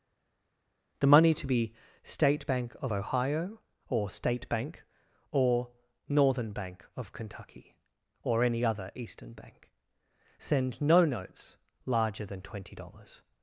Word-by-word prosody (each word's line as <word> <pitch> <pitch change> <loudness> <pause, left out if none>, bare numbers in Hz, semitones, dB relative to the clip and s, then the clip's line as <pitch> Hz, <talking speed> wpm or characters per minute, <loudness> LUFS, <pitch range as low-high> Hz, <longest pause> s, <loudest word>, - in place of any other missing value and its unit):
The 140 - +5
money 160 +3 +9
to 140 - -7
be 115 -4 +1 0.3
State 145 -1 +2
Bank 125 -1 -2
of 130 -5 -3
Ohio, 140 - -1 0.3
or 105 -6 -1
State 120 +5 -2
Bank, 120 +8 -4 0.5
or 125 -4 +2 0.4
Northern 135 -6 +3
Bank 95 -2 -8
of 125 -7 -8
Kentucky, 110 -2 -12 0.5
or 115 0 +2
any 120 -1 +2
other 100 -4 -1
Eastern 105 - -8
bank. - - -19 0.7
Send 130 -3 0
no 170 +4 +7
notes 120 - -5 0.3
larger 110 -3 0
than 100 -1 -9
twenty 100 0 -10
dollars. - - -13
120 Hz, 125 wpm, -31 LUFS, 110-140 Hz, 0.7 s, money